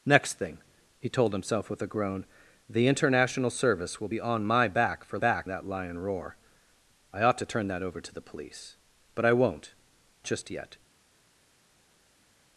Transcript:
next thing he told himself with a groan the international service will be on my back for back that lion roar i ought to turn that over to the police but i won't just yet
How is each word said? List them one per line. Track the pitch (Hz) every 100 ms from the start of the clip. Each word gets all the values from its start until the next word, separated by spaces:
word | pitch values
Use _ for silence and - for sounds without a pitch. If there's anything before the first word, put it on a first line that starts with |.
next | - 143 -
thing | - 87 76 _ _ _ _
he | -
told | - 110
himself | 98 - 110 -
with | 104
a | 104
groan | 110 101 95 98 - - _ -
the | 113 127
international | 135 147 127 127 - 123
service | - 131 92 87 -
will | 104
be | 110
on | 113 117 104
my | 120 117
back | 95 113 -
for | - 104
back | 117 95 90
that | 92 95
lion | 95 90 87
roar | 98 95 73 - _ _ _ _ _ _ _
i | 95
ought | 117 123
to | 107
turn | 120 98
that | 90
over | 92 82
to | -
the | -
police | - 82 71 - - - _ _ _
but | -
i | 117
won't | 120 123 73 - _ _ _ _ _
just | - 120 -
yet | 80 - - _ _ _ _ _ _ _ _ _ _ _ _ _ _ _ _ _